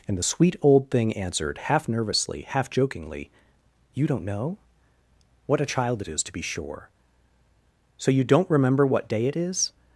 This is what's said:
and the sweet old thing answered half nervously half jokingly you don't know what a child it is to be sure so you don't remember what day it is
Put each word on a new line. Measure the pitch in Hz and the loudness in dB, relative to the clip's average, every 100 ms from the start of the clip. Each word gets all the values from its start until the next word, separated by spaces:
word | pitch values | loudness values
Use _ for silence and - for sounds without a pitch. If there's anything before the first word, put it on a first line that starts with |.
| - | -4
and | 95 | -4
the | |
sweet | - - 175 - | -4 2 2 4
old | 147 139 135 | 6 6 6
thing | 127 113 | 0 0
answered | 104 92 - 76 71 | -2 -6 -4 -4 -6
half | - 151 135 | 0 0 0
nervously | 113 107 - - 73 | -4 -2 -2 -4 -8
half | - 135 127 | -4 -4 -2
jokingly | - 135 90 78 73 71 _ _ _ _ _ _ | 0 0 -2 -10 -12 -12 _ _ _ _ _ _
you | 127 151 | -4 -2
don't | 123 | -2
know | 101 101 135 202 _ _ _ _ _ _ _ _ - | -4 -6 -6 -8 _ _ _ _ _ _ _ _ -2
what | 151 | 0
a | |
child | 143 - 120 117 | 0 -2 -2 -2
it | 92 | -4
is | 76 | -6
to | - | -6
be | - | -8
sure | - - 73 71 - _ _ _ _ _ _ _ _ _ _ _ | -8 -8 -8 -12 -16 _ _ _ _ _ _ _ _ _ _ _
so | - | 0
you | 135 | 2
don't | 123 143 185 | 4 4 4
remember | 151 131 135 | 2 4 4
what | 139 117 - | 4 2 0
day | 110 123 | -2 -2
it | |
is | 143 175 185 - _ _ | -2 -4 -4 -4 _ _